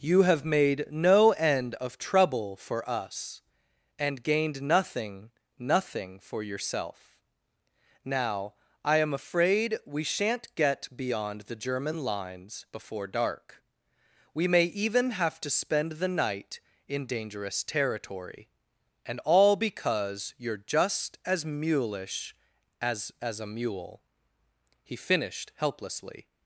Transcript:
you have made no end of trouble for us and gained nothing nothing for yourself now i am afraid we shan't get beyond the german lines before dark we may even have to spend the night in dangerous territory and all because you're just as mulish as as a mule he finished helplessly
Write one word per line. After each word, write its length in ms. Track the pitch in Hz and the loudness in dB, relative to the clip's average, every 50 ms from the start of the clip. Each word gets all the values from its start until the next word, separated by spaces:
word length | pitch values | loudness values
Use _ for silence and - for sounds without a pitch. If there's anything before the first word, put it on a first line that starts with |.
| - | 2
you 200 | 151 180 190 185 | 6 6 6 8
have 200 | 180 170 147 131 | 6 4 4 2
made 480 | 160 156 151 147 143 139 135 147 - | 2 4 4 6 4 4 0 -2 -6
no 400 | 151 156 165 180 190 208 220 220 208 | -4 2 6 8 8 10 8 8 6
end 420 | - 160 156 143 131 123 123 120 | 6 2 2 2 2 0 -4 -6
of 240 | - 131 127 - _ | -6 -8 -8 -8 _
trouble 580 | - - - 190 190 156 131 120 107 98 98 | -6 2 6 6 6 6 2 -4 -4 -6 -10
for 320 | - - - 120 113 - 123 | -12 -6 -4 -4 -4 -2 -2
us 540 | 123 110 95 - - - - - - - _ _ _ _ _ _ _ _ _ _ _ - | -4 -4 -4 -6 -10 -12 -12 -12 -14 -18 _ _ _ _ _ _ _ _ _ _ _ -4
and 240 | 147 143 143 127 - | -2 -2 -2 -2 0
gained 360 | 156 151 156 156 156 143 135 | 0 2 2 2 -2 -4 -4
nothing 720 | 135 143 160 190 185 - - 123 110 104 98 95 104 117 _ _ _ _ _ _ | 0 4 4 4 2 0 -6 -6 -6 -6 -10 -12 -16 -20 _ _ _ _ _ _
nothing 600 | 123 127 156 190 185 - - 113 98 92 92 95 | 0 2 2 2 2 -2 -6 -6 -6 -6 -12 -18
for 220 | - - - 110 | -14 -8 -6 -6
yourself 800 | 107 104 101 98 - - - 107 87 85 - _ _ _ _ _ _ _ _ _ _ _ _ _ _ _ _ _ _ _ _ _ _ | -6 -6 -6 -6 -6 -4 -4 -4 -6 -6 -10 _ _ _ _ _ _ _ _ _ _ _ _ _ _ _ _ _ _ _ _ _ _
now 520 | 135 135 131 123 113 104 98 98 104 _ _ _ _ _ _ - | -4 -2 -2 0 0 -2 -4 -6 -8 _ _ _ _ _ _ 0
i 140 | 151 156 | 2 4
am 160 | 156 156 151 143 | 4 4 2 0
afraid 640 | 135 - - - 170 170 185 196 214 226 226 214 - _ | -4 -6 -2 2 2 4 4 4 2 2 -2 -4 -6 _
we 180 | - 143 151 156 | -6 -6 -4 -4
shan't 520 | - - - 202 214 240 240 - - _ | -2 -2 -2 0 0 -2 -4 -6 -12 _
get 340 | - 151 143 139 - - - 127 | 2 2 2 2 0 -6 -14 -10
beyond 460 | 120 131 127 117 107 107 104 104 104 | -6 -4 -2 -2 -2 -2 -4 -6 -8
the 140 | 98 - 120 | -8 -10 -10
german 480 | 110 110 127 127 131 139 151 160 165 139 | -6 -4 -4 -2 -2 -2 -4 -4 -4 -4
lines 640 | 117 104 101 92 92 92 92 92 107 - - - _ | -4 -4 -4 -6 -8 -10 -12 -14 -14 -16 -16 -16 _
before 340 | - 110 - - 113 107 98 | -14 -14 -12 -8 -8 -8 -8
dark 580 | 98 95 117 120 104 78 - _ - - _ _ _ _ _ _ _ _ _ _ _ _ _ _ _ _ | -4 -2 0 0 0 -2 -4 _ -20 -20 _ _ _ _ _ _ _ _ _ _ _ _ _ _ _ _
we 140 | 156 175 | 0 2
may 180 | 180 180 175 170 | 6 6 6 4
even 460 | 175 - 202 208 220 202 247 254 254 | 4 0 -2 -2 2 2 2 2 2
have 280 | 214 180 180 160 - - | 0 0 -2 -2 -2 -4
to 100 | - 147 | -6 -4
spend 400 | - - - _ 156 151 156 165 | -2 -2 0 _ 0 0 0 -2
the 180 | 156 151 175 185 | -4 -4 -2 -2
night 520 | 185 170 131 110 101 98 - _ - - _ _ _ _ _ | 0 0 0 0 -2 -6 -8 _ -18 -18 _ _ _ _ _
in 180 | - 143 143 135 | -6 -6 -6 -4
dangerous 580 | 120 123 113 110 107 101 104 101 98 - - - | -4 -4 -6 -4 -6 -8 -6 -6 -4 -4 -6 -6
territory 840 | - - 151 143 131 113 98 - - 98 95 90 90 - - 110 _ _ _ _ _ _ _ _ _ _ _ _ | -2 -2 0 0 0 -2 -6 -8 -10 -10 -10 -8 -10 -14 -16 -20 _ _ _ _ _ _ _ _ _ _ _ _
and 140 | - 120 123 | -10 -10 -6
all 360 | - 147 165 190 202 202 208 | 0 4 6 8 8 8 6
because 760 | 170 220 214 _ - - 139 113 107 101 98 101 101 - - - _ | 4 0 -4 _ -4 -2 -2 0 0 -2 -4 -6 -8 -10 -12 -12 _
you're 240 | 120 117 110 101 101 | -6 -6 -6 -6 -6
just 560 | - - 151 175 202 - - - - - _ _ | 0 2 2 2 2 0 -4 -6 -8 -12 _ _
as 180 | 185 190 170 147 | -2 -2 -2 -2
mulish 880 | 160 147 147 156 160 156 143 123 107 101 95 95 98 - - - - - _ _ _ _ _ _ _ _ _ | -6 -6 -4 0 2 2 2 2 0 -4 -6 -8 -8 -8 -10 -10 -10 -14 _ _ _ _ _ _ _ _ _
as 300 | 120 123 117 107 - - _ _ | -2 -2 -2 -4 -8 -12 _ _
as 180 | 123 120 107 107 | -6 -6 -4 -4
a 60 | 110 | -8
mule 560 | 104 107 117 120 117 101 92 87 92 101 107 _ _ _ _ _ _ _ _ _ _ _ _ _ _ _ _ _ | -6 -4 -4 -2 -2 -4 -4 -8 -12 -14 -18 _ _ _ _ _ _ _ _ _ _ _ _ _ _ _ _ _
he 120 | - 123 | -12 -12
finished 560 | - - - - 165 120 95 - - - - _ | -12 0 0 0 2 2 -4 -6 -12 -14 -14 _
helplessly 680 | - 156 147 - - 104 92 - - - 95 - - - _ _ _ _ | -4 -4 -4 -4 -6 -10 -10 -10 -10 -12 -14 -16 -16 -20 _ _ _ _